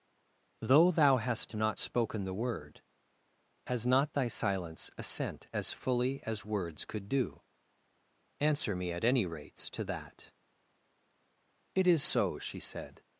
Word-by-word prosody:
Though 160 +7 +6
thou 145 -6 +5
hast 115 -1 -2
not 110 0 0
spoken 115 -4 0
the 95 -1 -4
word, 115 +2 -5 0.8
has 125 -2 -1
not 135 +4 +3
thy 135 -4 +1
silence 95 -7 0
assent - - 0
as - - 0
fully 130 +2 -1
as 110 -2 -3
words 90 -8 -3
could 100 -2 -7
do? 135 +1 -1 1.0
Answer 145 - +1
me 90 -1 -3
at 85 +5 -6
any 120 -4 +3
rates 80 -4 -5
to - - -4
that." - - -8 1.4
"It 190 -1 +2
is 170 -5 +6
so," - - +4
she - - -6
said. - - -3
120 Hz, 135 wpm, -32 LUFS, 100-135 Hz, 1.4 s, Though